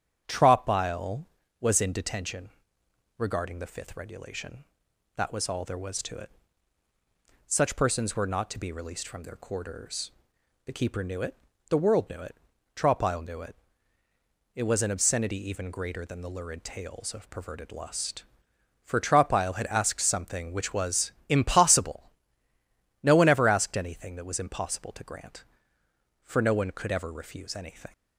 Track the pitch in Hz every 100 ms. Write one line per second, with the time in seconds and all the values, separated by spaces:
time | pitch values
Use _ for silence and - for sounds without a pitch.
0 | _ _ - - 143 127 - 98 92 87
1 | 90 120 170 _ _ _ 117 107 95 90
2 | - 104 90 90 95 _ _ _ _ _
3 | _ - 110 95 87 87 87 - - -
4 | 101 - - - - 131 - _ _ _
5 | _ - 104 107 - 90 90 90 95 98
6 | - - - _ _ _ _ _ _ _
7 | _ _ _ _ _ - 143 - 131 -
8 | 110 - 98 95 110 104 92 80 82 87
9 | - 92 87 - - 92 87 - - -
10 | - _ _ _ _ _ - - 120 104
11 | 92 92 131 _ _ _ _ 156 190 208
12 | 104 82 90 - _ _ _ - 151 127
13 | 98 87 85 82 85 - _ _ _ _
14 | _ _ _ _ _ - 113 110 107 98
15 | - 120 110 98 98 98 90 87 90 87
16 | 85 87 87 90 85 82 - - 85 -
17 | - - - - 90 78 73 78 78 -
18 | - - - _ _ _ _ _ - 117
19 | - 147 143 110 92 95 110 110 104 -
20 | - 98 87 92 85 92 - 104 90 87
21 | - _ - 143 127 180 175 - 87 -
22 | _ _ _ _ _ _ _ _ _ _
23 | 139 156 160 135 117 101 - 104 87 85
24 | 98 87 90 90 92 - 90 - - -
25 | - - - - - _ _ _ _ _
26 | _ _ _ 127 113 107 95 - 101 92
27 | 85 78 - - 87 101 87 - - _
28 | _